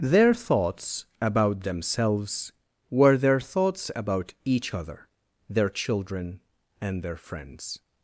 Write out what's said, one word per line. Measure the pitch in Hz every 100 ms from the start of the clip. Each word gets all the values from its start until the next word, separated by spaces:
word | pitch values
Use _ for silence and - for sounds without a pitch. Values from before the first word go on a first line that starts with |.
Their | 131 185 233
thoughts | 233 - 120 87 - - - - _
about | 113 107 104 101
themselves | 95 87 - - 113 104 101 - - _ _ _ _
were | 127 139 135
their | 135 135
thoughts | 127 190 190 185 -
about | - 104 95 90 _
each | 131 127 -
other, | 95 78 73 - _ _ _ -
their | 104 101
children, | - - 104 95 95 90 92 _ _ _ _
and | 101 95
their | 85 82
friends. | - 80 69 64 - - _ _